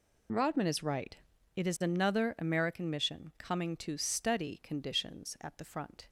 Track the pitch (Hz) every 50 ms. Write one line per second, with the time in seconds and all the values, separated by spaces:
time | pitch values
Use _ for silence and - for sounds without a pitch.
0 | _ _ _ _ _ - 220 214 262 302 320 277 196 165 156 - - 156 143 131
1 | - - - - - _ _ _ _ _ _ 190 175 185 175 - 180 170 175 180
2 | 190 202 196 220 226 233 - - 165 160 160 160 165 170 170 - 175 165 151 147
3 | - - 151 - - 160 _ _ - - 180 180 175 170 165 - - - 151 143
4 | - - - - - 226 233 220 160 147 - - - - 156 143 135 135 - -
5 | - - - - - - - - - 156 - - 151 - - 160 143 - - -
6 | - -